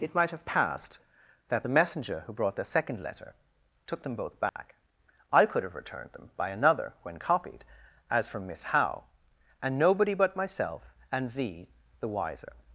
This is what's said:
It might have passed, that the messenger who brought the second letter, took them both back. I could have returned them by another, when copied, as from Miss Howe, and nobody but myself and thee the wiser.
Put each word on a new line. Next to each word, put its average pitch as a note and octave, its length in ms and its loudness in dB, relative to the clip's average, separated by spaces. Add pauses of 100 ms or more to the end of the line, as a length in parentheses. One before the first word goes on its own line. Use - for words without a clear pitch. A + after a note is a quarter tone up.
It D#3 140 -6
might E3+ 160 4
have D#3+ 140 -10
passed, - 520 -2 (520)
that A2+ 160 0
the B2+ 120 -2
messenger C#3+ 500 2
who A#2 80 -10
brought G#2 220 0
the A2 80 -4
second B2+ 400 -2
letter, - 320 -12 (500)
took - 180 -8
them B2+ 120 -4
both F#2 240 -8
back. - 380 -6 (560)
I E3+ 120 10
could C3 200 0
have E2+ 100 -10
returned B1+ 380 -12
them - 240 -20
by F#2 140 -2
another, B2 420 4 (100)
when E2+ 140 -12
copied, - 500 -2 (460)
as A2+ 160 2
from G2 180 -6
Miss F2 180 -10
Howe, - 420 0 (580)
and C3 160 0
nobody G3 340 4
but F#3+ 240 2
myself G#2 560 -4 (180)
and C3 200 -2
thee G#2+ 380 -6 (320)
the A#2 80 -4
wiser. F#2 460 -6 (180)